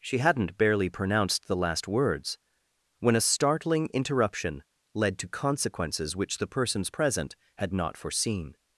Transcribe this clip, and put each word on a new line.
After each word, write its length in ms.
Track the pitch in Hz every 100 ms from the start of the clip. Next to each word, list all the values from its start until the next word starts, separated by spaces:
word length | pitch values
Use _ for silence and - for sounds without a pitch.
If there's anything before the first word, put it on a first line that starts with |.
She 160 | - 123
hadn't 400 | 151 147 95 -
barely 320 | 107 104 92
pronounced 580 | - 98 107 95 - -
the 80 |
last 320 | 92 87 80 -
words, 500 | 107 135 73 - - _ _ _ _ _ _
when 160 | 117
a 60 | 113
startling 680 | - - 143 156 165 160 156
interruption 680 | 131 131 135 107 - 90 71 - _ _
led 240 | 104 104 95
to 80 | 92
consequences 880 | - 139 143 107 - 82 - 78
which 240 | 92 98 -
the 80 | 101
persons 420 | 135 120 107 90
present 480 | - 151 90 71 - _ -
had 160 | 95
not 240 | 95 82 -
foreseen. 580 | 80 - 117 101 73 - _